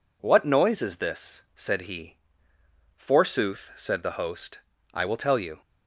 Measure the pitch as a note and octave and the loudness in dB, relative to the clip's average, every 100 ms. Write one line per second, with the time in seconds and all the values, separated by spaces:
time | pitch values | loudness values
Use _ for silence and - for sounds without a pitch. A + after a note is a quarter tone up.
0 | _ _ G#2 G3+ D3 C#3 G3+ A3 G#2+ F2 | _ _ 4 4 6 4 4 2 -4 -4
1 | F2 D#2+ - - _ - - G2 F#2 F2 | -6 -6 -12 -16 _ -12 -4 -4 -4 -12
2 | D#2+ _ _ _ _ _ _ _ _ _ | -14 _ _ _ _ _ _ _ _ _
3 | - C#3 F3+ - G2+ G2 - - - F#2+ | 4 4 4 0 -2 -4 -16 -12 -4 -4
4 | G2+ - E2+ F2 - - _ _ _ F2+ | -4 -4 -6 -6 -14 -18 _ _ _ -4
5 | F#2 A2+ C#3+ C3 E2+ D#2 _ _ | -4 -2 0 0 -2 -12 _ _